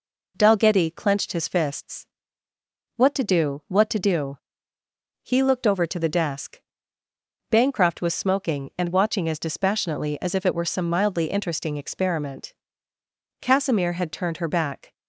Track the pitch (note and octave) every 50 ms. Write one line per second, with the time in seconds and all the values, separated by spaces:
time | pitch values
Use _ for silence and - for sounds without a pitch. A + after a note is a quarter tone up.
0 | _ _ _ _ _ _ _ _ G#3+ G#3+ A3+ G#3 A3+ G#3+ G3+ G3 E3+ D#3+ _ -
1 | - G#3 G3+ G3+ - - - E3+ - - - F3+ D#3+ C#3+ - - - - - -
2 | - _ _ _ _ _ _ _ _ _ _ _ _ _ _ _ _ _ _ -
3 | A#3+ C#4+ C#4+ C#4+ A#3 - F#3 E3+ D#3 C#3+ C#3 D3 _ _ F3+ G3+ G#3+ - - G3+
4 | E3+ G3+ F#3 D#3+ C#3+ C#3 C#3 _ _ _ _ _ _ _ _ _ _ _ _ _
5 | _ _ _ _ _ - B3+ C4 C4+ C4 C4 B3+ - A3 G3 F#3 F3 E3+ - F3
6 | E3 D#3+ - F3 E3 D3 C3+ C#3+ - - - - _ _ _ _ _ _ _ _
7 | _ _ _ _ _ _ _ _ _ _ - A3 B3 C#4 - - F#3+ E3+ - -
8 | - E3+ - - - F#3+ F#3+ G3 - - D3 C#3+ C3+ - _ - F3 F3 E3 F#3
9 | G3+ A3 - G3 E3+ D#3+ D#3+ - - E3 - - - F#3+ G#3+ - - F3 D3+ -
10 | D3+ D3+ D3 - - F3+ - F#3+ - F#3+ - E3+ E3+ - - F#3+ E3+ E3+ E3+ F3
11 | G#3 G#3 F#3 E3+ E3 - - G3+ - F3 D#3+ - - D#3 D3 D3 - - - -
12 | F#3+ F#3 F3 D#3 D3 C#3 C#3 C3 - - _ _ _ _ _ _ _ _ _ _
13 | _ _ _ _ _ _ _ _ - B3 C4 C#4 - - A#3+ G3+ F3 F3 E3+ E3+
14 | F3+ D#3 - - F#3 E3+ E3 - F3 D#3 E3 E3+ D#3+ C#3+ C3+ _ - - _ _
15 | _